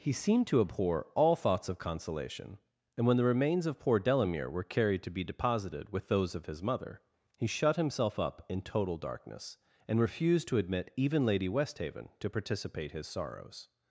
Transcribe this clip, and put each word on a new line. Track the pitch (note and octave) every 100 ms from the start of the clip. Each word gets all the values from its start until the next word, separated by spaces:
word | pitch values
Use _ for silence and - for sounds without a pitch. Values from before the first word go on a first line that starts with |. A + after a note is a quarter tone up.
He | D3+
seemed | B2+ - A#3 A#3+
to | C3+
abhor | F#2 - F#2 E2 -
all | - D#3
thoughts | E3 A2 F#2 -
of | F2+
consolation: | E2+ E2 - D#2 C2 - G#1 G2 _ _ _ -
and |
when | A#2+ B2
the | B2
remains | B2 C#3+ F3+ E3
of | C#3
poor | C#3 A2
Delamere | A2 C3+ G2 D#2+ C2
were | E2+
carried | - - G#2+ F#2
to | -
be | F2
deposited | F2 - B2 A#2 F#2+ D2+ -
with | F#2+ -
those | G2+ F#2
of | F2 D#2+
his | D#2
mother, | G2+ B2+ - - _ _ _ _
he |
shut | A2+ - D3+
himself | D#3+ D#3 - A2 -
up | D#2+ - -
in | F#2
total | - A2 F#2 E2+
darkness, | D2 A#1+ - G#1+ - - _ _ -
and | A2+
refused | A2+ - E3 E3+ -
to | A#2
admit | F2+ F#2 F2 -
even | C3+ D3+
Lady | A#2+ G2 F#2
Westhaven | A#2 D3 - D#2 C2 A1+ _
to | G#2
participate | A2 - G2+ - - D2+
his | D#2
sorrows. | D2+ G2 D2 A1+ G1+ - - _ _